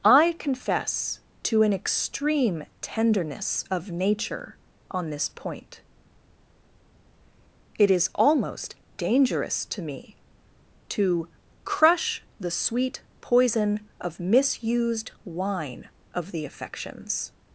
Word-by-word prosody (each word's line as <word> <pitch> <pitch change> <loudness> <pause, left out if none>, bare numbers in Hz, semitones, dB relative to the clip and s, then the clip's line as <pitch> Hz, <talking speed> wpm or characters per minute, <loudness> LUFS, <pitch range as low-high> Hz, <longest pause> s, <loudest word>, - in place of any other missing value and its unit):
I 325 +5 +8
confess 260 -3 -1 0.2
to 220 -2 +3
an 215 -1 +5
extreme 240 - 0 0.2
tenderness 210 -10 0
of 185 0 -3
nature 195 +5 -2 0.3
on 180 -4 -3
this 145 -1 -1
point. - - -10 1.9
It 205 -2 +6
is 180 -2 +4
almost 295 +1 +2 0.2
dangerous 260 +1 +2
to 205 - -5
me 145 -5 -9 0.7
to 175 -4 +1 0.4
"crush 330 +2 +4 0.2
the 175 -3 -4
sweet 250 +8 0 0.2
poison 215 -4 +2
of 175 -1 -6
misused 235 +2 +2
wine" 180 -7 -4 0.2
of 175 +2 -4
the 160 -3 -4
affections. - - -6
210 Hz, 95 wpm, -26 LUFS, 175-245 Hz, 1.9 s, I